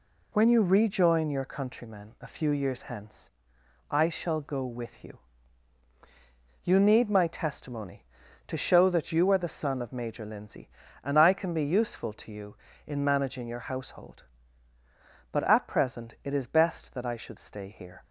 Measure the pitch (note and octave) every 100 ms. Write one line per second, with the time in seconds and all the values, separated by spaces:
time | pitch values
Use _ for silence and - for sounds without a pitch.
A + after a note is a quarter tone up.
0 | _ _ _ G#3 A3+ A#3+ F#3 G3 A3 G3+
1 | E3+ E3 D#3 C#3 C3 - C3 - A2+ G#2
2 | G#2 - A#2+ - D3+ D3 C3+ B2+ - A2
3 | G#2 - - _ _ _ _ _ _ D3
4 | E3 - - D#3 C#3+ C#3 B2+ A#2+ A#2+ -
5 | - - _ _ _ _ _ _ _ _
6 | - - _ _ _ _ - F#3+ G3+ A3
7 | G#3+ G3+ E3+ - D#3 - - A#2+ G2 G#2
8 | _ _ - - - D#3+ - F3 F#3 E3+
9 | - D#3+ F#3 F#3+ E3 - D3 C3 A#2+ B2+
10 | A#2 A2 G#2+ G#2+ G#2+ - - - - -
11 | - D3 E3 G3 F3+ E3 D3 F#3 A3 -
12 | A2+ G#2 - G#2 G#2 G#2+ - - - C#3+
13 | C#3+ C#3+ C3+ C3 A#2+ A#2+ - C3 C3 -
14 | - - _ _ _ _ _ _ _ _
15 | _ - _ D3+ - A#3 - - C3 -
16 | A#2 - C#3+ C#3 B2 D#3+ E3 - - B2+
17 | A#2+ A#2 - G#2+ - G#2 G2 - F2+ F#2
18 | _